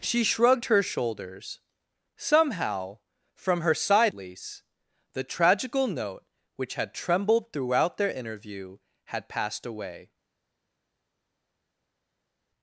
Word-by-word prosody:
She 240 0 +1
shrugged 240 +3 +4
her 210 -4 +5
shoulders. 105 - -5 0.6
Somehow, 175 - +1 0.4
from 180 -2 -1
her 160 -1 +3
side 210 +2 +4
least, 95 -1 -12 0.5
the 130 - -4
tragical 215 - +2
note 110 - -6 0.3
which - - -6
had - - -4
trembled 215 +6 +1
throughout 130 +4 0
their 200 -1 +1
interview 105 -5 -10 0.3
had - - -7
passed 105 +1 -4
away. 105 -7 -10
165 Hz, 100 wpm, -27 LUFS, -, 0.6 s, her